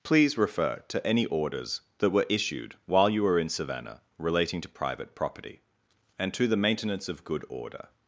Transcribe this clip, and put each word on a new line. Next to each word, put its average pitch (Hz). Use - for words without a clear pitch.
Please 151
refer 82
to -
any 113
orders 69
that 101
were 98
issued 71
while 95
you 107
were 90
in 82
Savannah 62
relating 85
to -
private -
property, -
and 95
to 123
the 110
maintenance 104
of 82
good 78
order 58